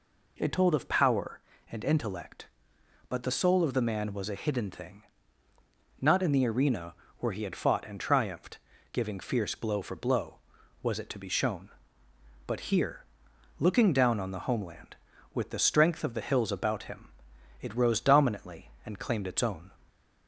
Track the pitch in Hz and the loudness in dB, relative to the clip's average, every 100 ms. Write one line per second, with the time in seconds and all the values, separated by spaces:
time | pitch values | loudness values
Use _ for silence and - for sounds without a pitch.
0 | _ _ _ _ 156 - 185 147 - - | _ _ _ _ -2 2 4 2 0 2
1 | 135 110 - - _ _ _ 113 127 156 | 4 4 -2 -12 _ _ _ -6 2 2
2 | 110 90 80 - - _ _ _ _ _ | 2 -6 -10 -18 -20 _ _ _ _ _
3 | _ 127 127 - 180 185 160 127 117 107 | _ -4 -2 0 2 4 2 2 0 0
4 | 107 101 98 98 - 127 101 - 85 98 | -2 -4 -6 -4 -2 -2 -4 -8 -14 -14
5 | _ _ _ _ _ _ _ _ _ _ | _ _ _ _ _ _ _ _ _ _
6 | 139 185 180 139 123 113 143 101 85 - | 2 4 4 4 2 2 2 0 -4 -14
7 | - _ 120 98 104 - 143 104 - 101 | -20 _ -4 -4 -6 -2 0 0 -2 -10
8 | - 139 107 87 - - _ - _ - | 0 0 0 -6 -14 -20 _ -20 _ -4
9 | 107 98 - 123 101 - 110 104 - 92 | -2 -4 -2 -2 -2 -4 -2 -2 -4 -6
10 | 123 123 85 - _ _ _ _ 120 110 | 0 0 -2 -14 _ _ _ _ -4 -4
11 | - 104 95 - 127 92 98 - _ _ | -6 -10 -6 -2 -2 -4 -12 -20 _ _
12 | _ _ - - - 107 - 196 95 - | _ _ -20 -18 -6 -6 0 0 0 -6
13 | - _ _ _ - - 160 185 214 131 | -20 _ _ _ -20 0 2 6 4 6
14 | 123 110 95 95 - 117 90 76 - - | 4 2 -2 -4 -2 -2 -4 -12 -20 -20
15 | _ - - 123 110 104 - 151 165 160 | _ -20 -8 -6 -4 -2 0 4 2 2
16 | 135 113 - 135 104 98 110 107 - - | -4 -4 0 0 2 -2 -2 -4 -8 -14
17 | - - - - - - 123 113 120 113 | -16 -20 -20 -20 -20 -12 -6 0 2 4
18 | - 143 135 104 92 82 - - - 104 | 6 6 6 -2 -10 -16 -16 -16 -12 -10
19 | - 113 92 - 117 85 90 - _ _ | -4 -2 -2 -2 -2 -2 -14 -20 _ _
20 | _ _ | _ _